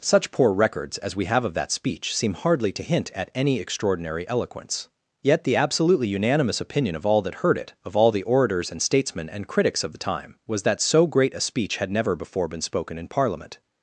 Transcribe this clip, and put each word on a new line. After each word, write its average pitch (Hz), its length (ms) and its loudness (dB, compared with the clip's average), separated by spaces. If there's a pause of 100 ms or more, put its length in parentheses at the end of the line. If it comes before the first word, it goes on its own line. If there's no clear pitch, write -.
Such - 280 2
poor 123 200 4
records 92 460 0
as - 180 -6
we 95 100 0
have 117 200 2
of 90 80 -4
that 80 180 -4
speech - 460 -4
seem 104 160 0
hardly 127 380 0
to - 100 -10
hint 135 320 -2
at 92 220 -6
any 131 240 0
extraordinary 87 680 -2
eloquence; - 640 -6 (320)
yet 151 220 4
the 127 120 2
absolutely 147 520 2
unanimous 113 520 2
opinion 113 360 -2
of 95 100 -8
all 107 160 4
that 90 240 -6
heard 170 140 4
it, - 160 -14 (100)
of 92 100 -12
all 110 160 6
the 101 120 -2
orators 107 480 2
and 82 100 -8
statesmen 82 480 -2
and 101 180 -10
critics - 360 0
of 80 100 -6
the - 80 -18
time, 80 380 -6 (100)
was 107 160 -4
that 104 180 2
so 160 280 4
great 135 260 2
a 90 60 -8
speech - 380 -4
had 95 120 -4
never 104 240 0
before 82 320 -4
been 80 140 -8
spoken 85 360 -6
in 82 120 -10
Parliament. 87 500 -2 (240)